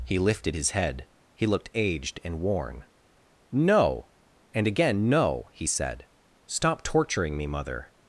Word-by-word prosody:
He 95 - 0
lifted 105 -1 +1
his 80 -3 +1
head. 85 - -2 0.3
He 110 - 0
looked 100 -4 -1
aged 90 - -1
and 85 -2 -7
worn. 75 -9 -3 0.7
'No! 165 - +4 0.5
And 110 -1 +1
again 105 +1 +3
no!' 155 +4 +2
he - - -9
said. - - -1 0.4
'Stop 160 -1 0
torturing 90 - +1
me, 75 0 -4
mother!' 70 -1 -7
95 Hz, 140 wpm, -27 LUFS, 75-110 Hz, 0.7 s, No